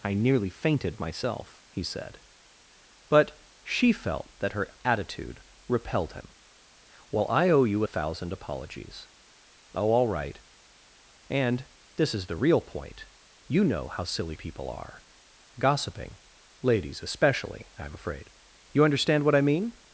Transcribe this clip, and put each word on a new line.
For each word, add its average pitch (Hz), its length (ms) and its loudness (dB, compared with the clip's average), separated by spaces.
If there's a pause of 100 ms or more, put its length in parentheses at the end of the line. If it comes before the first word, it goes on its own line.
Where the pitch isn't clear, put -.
"I 101 100 -2
nearly 110 360 2
fainted 127 500 -2
myself," - 680 -6
he 92 140 -6
said; - 380 -10 (840)
but - 320 4 (220)
she - 300 2
felt - 480 -4
that 101 140 -2
her - 300 -4
attitude 92 600 -2 (240)
repelled 117 460 -2
him. - 200 -14 (800)
"Well, 107 180 2
I 151 200 4
owe 143 160 6
you 107 180 2
a 104 60 2
thousand 82 440 -4
apologies." - 760 -10 (680)
"Oh, 107 160 2
all 120 160 4
right." 76 340 -4 (880)
"And, 127 360 0 (320)
this 160 180 0
is 95 120 -4
the 85 100 -4
real 127 260 4
point, - 460 -12 (400)
you 180 180 4
know 80 220 0
how - 160 -6
silly 82 340 -6
people 73 340 -10
are - 360 -12 (560)
gossiping, - 580 -2 (420)
ladies 104 400 0
especially, - 800 -2
I 76 60 -12
am 76 100 -12
afraid, - 360 -10 (420)
you 143 100 6
understand 151 400 4
what 147 120 4
I 143 60 8
mean?" 160 360 0 (180)